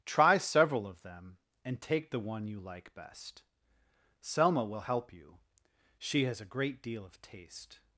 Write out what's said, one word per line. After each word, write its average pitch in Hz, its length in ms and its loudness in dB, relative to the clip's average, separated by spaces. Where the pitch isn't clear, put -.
Try 175 320 8
several 147 500 4
of 90 160 -12
them, 90 340 -14
and 127 160 -4
take 156 320 -2
the 127 80 -2
one 107 280 -4
you 107 120 -8
like 90 340 -12
best. - 500 -18
Selma 156 460 2
will 104 220 -8
help 120 280 -4
you. 82 260 -20
She - 280 0
has 120 160 -4
a 107 40 -12
great 131 360 -6
deal 113 240 -8
of 90 160 -20
taste. - 580 -18